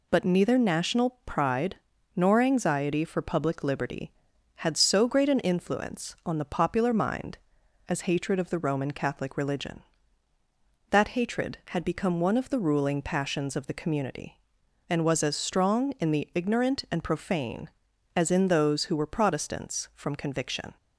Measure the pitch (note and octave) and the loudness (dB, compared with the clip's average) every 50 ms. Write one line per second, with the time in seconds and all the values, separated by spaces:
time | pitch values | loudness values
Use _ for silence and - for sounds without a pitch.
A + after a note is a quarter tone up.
0 | _ _ - E3+ - F#3 F3+ F#3+ G3+ A3+ B3+ B3+ A#3+ G3 D#3+ E3 F3 - - A#3 | _ _ 0 2 4 4 4 4 4 4 4 4 4 4 2 2 0 0 0 2
1 | B3 B3+ - _ _ - - - C#3+ C3+ B2+ B2+ D3+ F#3 - _ _ _ _ _ | 0 0 -2 _ _ -6 -2 0 0 0 0 0 -2 -4 -6 _ _ _ _ _
2 | _ _ _ - F3 F#3+ G#3 A#3 B3+ C4 C4+ B3 - F3 D3 C#3+ C#3+ D3 C#3+ D3+ | _ _ _ 2 4 6 6 6 6 4 2 2 2 2 2 2 0 0 0 -2
3 | D#3+ - - E3 D3+ - - D#3 C#3+ D#3+ - - - C#3+ C3+ - B2 - - - | -2 -2 -4 -6 -4 0 -2 0 0 0 -2 -2 -2 -2 -2 -2 -4 -6 -6 -10
4 | - - _ _ _ _ _ _ _ _ _ - - E3 D#3 - - - - F#3+ | -10 -12 _ _ _ _ _ _ _ _ _ -4 -4 -2 0 2 2 4 4 4
5 | A#3 B3 B3 C4+ C#4 C#4+ C#4 B3 - F3+ F3+ E3+ - - D3 - - - - - | 4 4 4 2 4 4 2 2 2 2 0 0 -2 -6 -6 -6 -6 -10 -10 -10
6 | - - - _ _ F#3 D#3+ D3+ D3 - - - E3 E3+ - A3+ A3+ B3 A#3 G#3 | -12 -14 -14 _ _ -4 -4 -4 -4 -4 0 0 0 2 2 0 0 2 2 0
7 | C#3 - - - - - - - _ _ _ _ _ _ _ _ _ - F3+ - | 0 0 -4 -6 -8 -10 -12 -14 _ _ _ _ _ _ _ _ _ -4 -4 -2
8 | - - E3+ F3 - - G3 F#3 F3 - - E3+ D#3+ C#3 C#3 C3+ C3+ D3 D3 - | 0 0 0 0 2 0 0 0 0 -2 -4 -2 0 0 0 0 -2 -4 -4 -2
9 | - C#3+ C#3+ - C3+ C3+ - - C#3+ C#3 C#3+ C#3 - - - - - _ _ _ | -2 -4 -2 -4 -8 -6 -4 -4 -2 -2 -4 -4 -6 -10 -12 -14 -20 _ _ _
10 | _ _ _ _ _ _ _ _ _ _ _ _ _ _ _ _ _ _ - G3+ | _ _ _ _ _ _ _ _ _ _ _ _ _ _ _ _ _ _ 4 4
11 | G#3+ - - B3 A#3+ - - - - - - - _ - - F3+ D#3+ F3+ E3+ - | 4 4 0 -2 -2 -2 -2 -4 -4 -4 -6 -10 _ -6 -6 -4 -2 -2 -4 -2
12 | - F#3 F3 E3+ E3+ F#3 G#3+ B3+ B3+ - C#4+ B3+ F#3+ D3+ D3 C#3+ C#3 C#3 C#3+ C#3+ | 0 0 0 2 2 2 2 2 0 -2 -2 0 2 2 2 2 2 0 -2 -2
13 | C#3 - - C#3+ C#3 - - D#3 C#3 C#3 - D3+ - - - - - F3 D#3 D3 | -4 -4 -4 -4 -2 -2 -4 -4 -4 -4 -4 -6 -6 -6 -10 -6 -2 -2 -2 -2
14 | C#3 - - - - - - _ _ _ _ _ _ _ _ _ _ _ E3+ E3 | -2 -6 -8 -12 -14 -14 -18 _ _ _ _ _ _ _ _ _ _ _ 0 2
15 | D#3+ D#3+ D#3+ D#3+ D#3 D3 D3 - - - - F#3+ F#3 G3 G#3+ A#3+ C4 C#4 C4+ _ | 4 2 2 2 0 -2 -2 -4 -6 -2 0 0 2 2 2 0 0 -4 -2 _
16 | - D#3+ D3+ D3 - _ _ F3+ E3+ G3 G#3+ A#3+ B3 C4 C#4 - - _ E3+ E3+ | 0 0 0 0 -2 _ _ -4 -2 0 0 2 2 0 -2 -2 -4 _ -6 -4
17 | - - D#3+ D3+ - - G3+ D#3 B2+ A2 - - - - _ _ _ _ _ _ | -2 -2 -4 -4 -2 -4 -4 -2 -2 -6 -8 -10 -12 -14 _ _ _ _ _ _
18 | _ _ _ F#3 E3+ - F3+ F#3 F#3+ F#3 F3+ D#3 D3+ D3+ D3 D3+ - - E3+ D3 | _ _ _ 0 2 4 4 2 4 4 4 4 4 2 2 0 -2 -2 -2 -2
19 | D3+ - - - A3 G3 D#3+ C#3 - - - F2 F#2 - - - - - _ - | -2 -4 0 0 2 2 2 -2 -4 -6 -8 -10 -8 -8 -8 -10 -10 -10 _ -8
20 | - D3 C#3+ - - D3 C3+ C#3 B2 - - - - - - _ _ _ _ | -6 -6 -6 -4 -6 -6 -6 -6 -6 -6 -8 -8 -8 -12 -16 _ _ _ _